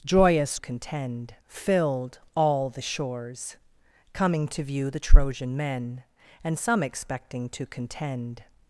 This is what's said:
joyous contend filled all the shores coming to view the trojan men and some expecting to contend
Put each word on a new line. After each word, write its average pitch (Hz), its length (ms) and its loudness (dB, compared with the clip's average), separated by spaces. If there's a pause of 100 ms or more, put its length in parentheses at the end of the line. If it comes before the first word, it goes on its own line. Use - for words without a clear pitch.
joyous 175 520 6
contend 120 760 -8 (140)
filled 139 720 0 (160)
all 143 340 2
the 127 120 -10
shores 123 760 -8 (560)
coming 165 360 2
to - 140 -6
view 139 280 -2
the 147 100 -6
trojan 127 560 6
men 127 480 -6 (400)
and 160 140 -2
some 233 240 0
expecting - 680 -6
to - 160 -8
contend 123 760 -8 (280)